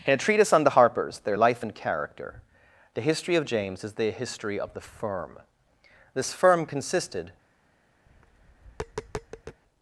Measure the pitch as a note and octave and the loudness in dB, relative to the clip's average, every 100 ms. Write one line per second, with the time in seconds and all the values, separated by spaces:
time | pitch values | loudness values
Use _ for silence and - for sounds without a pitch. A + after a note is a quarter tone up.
0 | - C3+ - G#3 G3 D#3+ C#3+ C3+ A#2+ - | 2 2 2 2 4 6 6 6 6 4
1 | D2 - - G2+ A2+ A#2+ A2 - A2 E2 | -6 -6 -4 2 2 2 -8 -8 -6 -4
2 | D2 - - - _ _ _ _ _ - | -6 -10 -16 -16 _ _ _ _ _ -4
3 | C3 D#3 - E3+ C#3 A2+ G2 F#2 G#2+ G2 | -2 -2 0 0 0 -2 -4 -8 -10 -4
4 | A2 G2 B2 - G#2+ G2+ - - - - | -4 -2 -10 -8 -6 -6 -8 -10 -16 -10
5 | A2 F#2+ C#2+ - _ _ _ _ _ _ | -8 -6 -8 -16 _ _ _ _ _ _
6 | _ C3+ B2 - F#3 F3 D3 C#3+ - F3+ | _ -6 -6 4 4 4 0 -6 -4 -4
7 | - F#2+ E2+ _ _ _ _ _ _ _ | -4 -10 -10 _ _ _ _ _ _ _
8 | _ _ _ _ _ _ - _ - - | _ _ _ _ _ _ -20 _ -12 -12
9 | - - _ - - - _ _ | -10 -12 _ -18 -18 -20 _ _